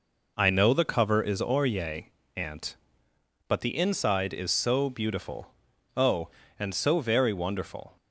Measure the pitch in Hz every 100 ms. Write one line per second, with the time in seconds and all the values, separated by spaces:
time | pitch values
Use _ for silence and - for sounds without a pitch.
0 | _ _ _ - 98 95 107 139 165 -
1 | 107 107 104 98 - 135 139 101 82 78
2 | - _ _ - 80 78 - - _ _
3 | _ _ _ _ _ 101 120 - 190 196
4 | 113 95 95 - 92 - 123 131 139 123
5 | 110 98 - 58 - _ _ _ _ -
6 | 131 90 82 - - _ 101 - 143 170
7 | 117 117 127 95 87 98 87 - - _
8 | _